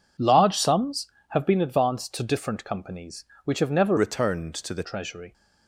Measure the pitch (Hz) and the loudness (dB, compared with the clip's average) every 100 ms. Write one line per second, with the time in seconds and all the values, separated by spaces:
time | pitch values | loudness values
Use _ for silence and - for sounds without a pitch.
0 | _ - 120 139 202 - - 165 269 285 | _ 0 6 8 6 4 2 2 0 -6
1 | - _ _ 156 143 190 156 135 127 127 | -12 _ _ -2 2 2 2 2 2 0
2 | - - 117 139 - 107 - 98 90 90 | -8 -8 -2 -2 -2 -6 -6 -8 -8 -12
3 | 85 - - - - 135 139 151 196 160 | -12 -16 -20 -10 -6 -2 0 2 2 2
4 | 104 - 117 87 82 80 - 92 87 101 | 0 0 0 0 -6 -10 -8 -8 -6 -8
5 | 87 85 87 _ _ _ | -10 -12 -16 _ _ _